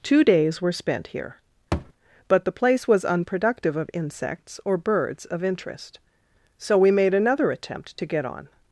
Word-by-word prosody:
Two 295 +2 +6
days 160 - +4
were 175 0 +1
spent 175 - -4
here, - - -10 0.9
but 190 -1 +4
the 185 - 0
place 250 +2 +1
was 210 -5 +4
unproductive 175 0 -1
of 160 -1 -5
insects 160 0 -8
or 195 -1 +1
birds 185 +2 -2
of 175 +1 -7
interest, 190 -1 -6 0.6
so 205 -3 +2
we 195 +1 +7
made 195 -1 +4
another 240 +9 +3
attempt - - -11
to - - -5
get - - -3
on. - - -10
190 Hz, 165 wpm, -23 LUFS, 175-215 Hz, 0.9 s, we